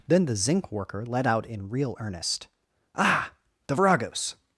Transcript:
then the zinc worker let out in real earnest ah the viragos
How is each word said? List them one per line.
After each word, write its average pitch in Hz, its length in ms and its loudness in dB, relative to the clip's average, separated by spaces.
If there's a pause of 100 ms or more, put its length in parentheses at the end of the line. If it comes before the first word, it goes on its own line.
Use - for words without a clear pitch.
then 175 180 6
the 123 100 0
zinc 131 360 0
worker 104 340 -6
let 123 220 0
out 113 180 2
in 101 240 -10
real 123 300 -2
earnest - 480 -6 (480)
ah - 380 0 (340)
the 139 80 -2
viragos 156 640 2 (200)